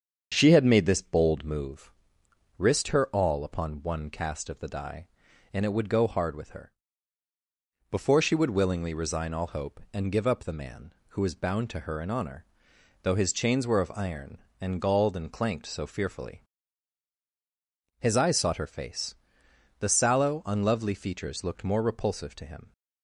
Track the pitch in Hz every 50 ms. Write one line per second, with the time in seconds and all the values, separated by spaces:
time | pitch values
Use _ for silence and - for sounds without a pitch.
0 | _ _ _ _ _ _ - - - 151 170 156 131 127 117 107 85 92 95 -
1 | - _ - 82 82 80 78 69 69 73 76 76 69 67 69 - - - _ _
2 | _ _ _ _ _ _ _ _ _ _ _ - 87 113 147 - - - - 143
3 | 135 - - 101 92 82 76 71 73 76 - - 82 78 78 73 73 85 85 78
4 | 76 76 - - 85 80 78 - - - 76 - - 73 73 71 71 71 71 76
5 | 85 _ _ _ _ _ - _ _ _ - 98 101 104 101 113 107 95 - 113
6 | 117 110 - 98 87 82 73 76 73 - - - 69 _ _ _ _ _ _ _
7 | _ _ _ _ _ _ _ _ _ _ _ _ _ _ _ _ _ _ - 98
8 | - - 135 151 151 - 165 156 160 139 98 95 98 92 90 85 85 85 80 78
9 | 82 76 80 80 82 82 80 80 85 - - 76 71 71 _ - - _ - 101
10 | 98 98 90 107 101 127 120 - - - 80 76 69 64 58 52 - - _ _
11 | _ _ - 104 98 92 76 _ - 90 95 110 120 113 - 87 - - 78 78
12 | 80 92 113 131 101 69 67 85 - _ _ _ _ _ _ _ _ _ _ _
13 | - 95 92 104 98 87 - - - 117 127 135 123 120 117 101 90 - - 107
14 | 101 92 82 71 69 - - - - _ _ _ 95 92 92 85 98 98 98 101
15 | 107 107 90 90 80 76 - - 117 113 90 71 - - - - 76 71 - -
16 | 98 92 - - 64 - - - _ _ _ _ _ _ _ _ _ _ _ _
17 | _ _ _ _ _ _ _ _ _ _ _ _ _ _ _ _ _ _ _ _
18 | - 120 104 123 147 180 165 - - 87 80 - 78 - - - 67 60 - -
19 | - - - _ _ _ _ _ _ _ _ _ _ _ _ _ - 101 - -
20 | 127 120 123 135 143 143 151 156 - 101 104 104 101 104 120 113 113 104 98 -
21 | - 98 90 - - 73 67 - - 87 85 - - 92 98 113 110 117 113 -
22 | - 107 95 - - - - - - 76 76 - - - _ _ _ _ _ _